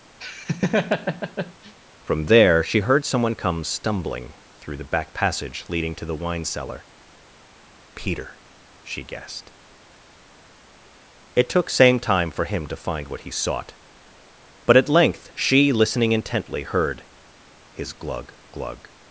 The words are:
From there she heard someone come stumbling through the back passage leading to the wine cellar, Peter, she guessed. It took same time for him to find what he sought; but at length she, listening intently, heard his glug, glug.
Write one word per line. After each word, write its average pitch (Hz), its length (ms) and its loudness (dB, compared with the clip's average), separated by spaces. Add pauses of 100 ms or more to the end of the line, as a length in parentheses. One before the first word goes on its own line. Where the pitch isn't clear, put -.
(2000)
From 78 240 -2
there 92 380 6
she - 160 0
heard 131 260 0
someone 117 300 0
come 85 280 -2
stumbling 76 680 -4 (260)
through 73 160 -10
the 69 80 -10
back 80 300 -4
passage 82 540 -4
leading 82 280 -2
to 82 100 -10
the 80 100 -4
wine 85 280 -4
cellar, 65 400 -8 (1120)
Peter, - 420 -8 (440)
she - 220 -12
guessed. - 480 -14 (1800)
It 127 120 4
took - 220 0
same 127 300 6
time 87 320 2
for 85 140 -2
him 85 220 -4
to 80 80 -6
find 76 320 -4
what 67 140 -10
he - 80 -12
sought; - 460 -4 (920)
but - 100 8
at 131 140 6
length 147 440 2
she, 139 380 2
listening 113 400 2
intently, 101 520 -2
heard 78 400 -2 (680)
his 71 200 -8
glug, 65 420 -10 (160)
glug. 64 420 -10 (180)